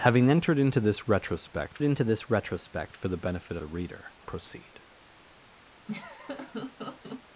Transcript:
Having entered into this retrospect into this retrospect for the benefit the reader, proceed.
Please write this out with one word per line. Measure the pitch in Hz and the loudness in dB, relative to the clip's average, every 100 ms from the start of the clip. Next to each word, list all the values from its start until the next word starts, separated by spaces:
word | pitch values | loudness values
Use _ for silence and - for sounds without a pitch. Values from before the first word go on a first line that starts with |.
Having | 123 123 123 | 6 8 6
entered | 160 170 147 | 6 4 4
into | 139 127 | 4 4
this | 107 101 - | 2 0 2
retrospect | 98 - 85 - 82 73 - | 0 0 -8 -6 -8 -8 -2
into | 143 139 | 0 2
this | 117 107 - | 2 0 0
retrospect | 107 - 90 - 87 - | -2 0 -8 -6 -8 -8
for | - 95 | -6 -4
the | 90 | -2
benefit | 90 90 - 85 | -4 -4 -6 -8
the | |
reader, | 76 82 87 - - - | -6 -8 -8 -10 -18 -18
proceed. | - 90 - - - - - - - - - - - - - - - 214 - - - 277 262 226 262 - 220 - - 254 - | -12 -12 -10 -16 -18 -20 -20 -20 -20 -20 -20 -20 -20 -20 -20 -20 -12 -12 -12 -18 -14 -12 -10 -10 -10 -10 -14 -12 -14 -14 -14